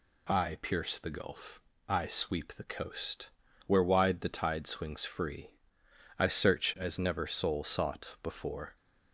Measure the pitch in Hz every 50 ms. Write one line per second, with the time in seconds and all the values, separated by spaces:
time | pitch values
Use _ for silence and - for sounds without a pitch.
0 | _ _ _ _ _ - 98 95 87 - 82 - - - 95 85 78 - - -
1 | - 82 71 - - - - - - - - - _ _ _ _ _ - 98 90
2 | 82 - - - - - 92 82 80 - - - 85 - - - 85 - - -
3 | - - - _ - - _ _ _ _ _ _ - - 98 95 90 87 92 92
4 | 95 95 92 87 - 87 - - - 82 80 80 78 - - - 85 78 76 -
5 | - - - - 87 78 78 - - - _ _ _ _ _ _ _ _ _ -
6 | - - - - 92 90 - - - 101 87 - - - - 92 90 90 - -
7 | 92 90 82 87 78 - - - - 85 76 73 73 - - - 82 73 - -
8 | - - - _ - 80 - - - 73 71 73 78 - - _ _ _ _ _
9 | _ _